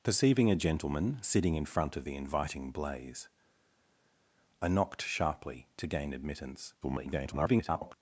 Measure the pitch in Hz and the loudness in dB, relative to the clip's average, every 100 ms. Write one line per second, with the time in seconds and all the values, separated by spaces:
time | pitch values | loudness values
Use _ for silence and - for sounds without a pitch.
0 | - 104 135 131 113 90 82 78 76 73 | 0 4 6 8 6 6 4 2 0 0
1 | 101 139 - 104 90 80 76 - 76 - | 0 -2 0 2 4 2 0 0 0 -4
2 | 67 69 69 73 73 71 67 71 73 65 | -8 -8 -2 -2 -2 -6 -8 -6 -4 -6
3 | 65 64 - _ _ _ _ _ _ _ | -10 -14 -16 _ _ _ _ _ _ _
4 | _ _ _ _ _ _ 87 92 95 - | _ _ _ _ _ _ 2 2 2 -2
5 | - - 80 76 71 64 - - 76 80 | -8 0 0 0 -8 -12 -14 -10 -4 -2
6 | 71 65 73 73 65 67 - _ 71 65 | -4 -6 -6 -8 -10 -12 -16 _ -4 -4
7 | 65 73 67 69 78 120 - 82 - - | -2 -4 -4 -2 2 2 2 -4 -4 -14